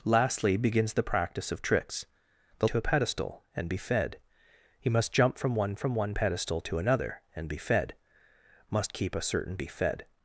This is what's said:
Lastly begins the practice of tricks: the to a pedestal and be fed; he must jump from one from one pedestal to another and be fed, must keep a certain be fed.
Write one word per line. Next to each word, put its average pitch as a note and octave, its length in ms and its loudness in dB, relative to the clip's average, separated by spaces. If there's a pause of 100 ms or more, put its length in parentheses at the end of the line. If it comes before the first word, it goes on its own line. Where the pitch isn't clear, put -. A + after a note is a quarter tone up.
Lastly A2+ 540 4
begins A2 360 2
the A#2 100 2
practice - 480 -2
of - 100 -4
tricks: - 440 0 (540)
the A2 80 4
to A#2 140 2
a - 20 4
pedestal - 640 -2 (100)
and E2+ 140 -4
be F2+ 80 -2
fed; - 420 -2 (640)
he - 80 -2
must A2+ 240 2
jump B2+ 260 4
from B2+ 160 0
one G2+ 240 0
from C3 160 -2
one G#2 220 -2
pedestal F2 480 0
to - 160 -4
another G2 420 0 (160)
and D#2+ 120 -6
be D#2 80 -6
fed, F2+ 380 -2 (760)
must G2+ 220 0
keep - 220 -2
a E2+ 60 0
certain - 360 -2
be D#2 100 -6
fed. - 380 -2 (200)